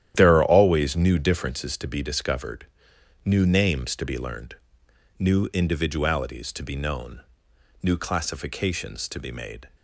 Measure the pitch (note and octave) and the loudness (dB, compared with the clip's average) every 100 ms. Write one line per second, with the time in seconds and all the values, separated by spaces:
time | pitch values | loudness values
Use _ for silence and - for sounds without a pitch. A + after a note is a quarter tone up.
0 | _ - F2+ D#2+ - F2+ G2+ D#2+ C#2+ D#2+ | _ 6 6 8 6 6 6 4 2 2
1 | F2 F2 D2 F2 C2 B1+ C2+ - C2 D2 | 2 4 2 0 -4 -8 -10 -8 -6 -6
2 | C#2+ C#2+ - C2 A1+ A#1 - _ _ _ | -6 -6 -4 -6 -6 -14 -20 _ _ _
3 | _ _ G2 G2+ F2+ F#2+ G2+ C#2+ B1 - | _ _ 2 4 4 4 2 0 -4 -8
4 | C2 B1 B1 A1+ A#1+ - _ _ _ _ | -6 -6 -6 -10 -14 -18 _ _ _ _
5 | _ _ F#2+ F#2+ G#2 F#2 E2+ D#2+ E2 C#2+ | _ _ 2 2 2 0 0 0 -2 0
6 | D#2 D#2 B1 A#1+ - - C2 C#2 D2 C2 | 0 0 -4 -10 -12 -10 -8 -6 -4 -6
7 | A#1+ - _ _ _ _ _ _ F2+ E2+ | -8 -16 _ _ _ _ _ _ -2 -2
8 | - F2 - - - - G2 F2 G1+ A1+ | -2 -4 -4 -8 -10 -4 -4 -4 -8 -10
9 | - C2 B1+ A#1+ G#1+ A1 - _ | -10 -10 -10 -10 -12 -14 -18 _